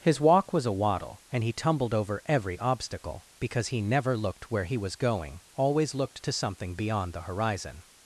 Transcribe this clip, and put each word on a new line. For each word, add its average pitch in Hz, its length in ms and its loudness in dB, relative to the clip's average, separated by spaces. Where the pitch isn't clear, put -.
His 147 180 4
walk 165 320 6
was 151 140 0
a 117 60 2
waddle, 95 500 0
and 120 120 0
he 117 100 0
tumbled 131 400 2
over 104 320 0
every 98 320 0
obstacle, - 680 -4
because 120 280 -2
he 117 160 -2
never 123 340 2
looked 107 320 -4
where 104 140 0
he 104 140 -2
was 98 180 -4
going, 87 460 -2
always 143 400 0
looked 131 300 -4
to 151 80 -2
something 98 420 -4
beyond 101 400 -2
the 82 160 -10
horizon. 92 540 -4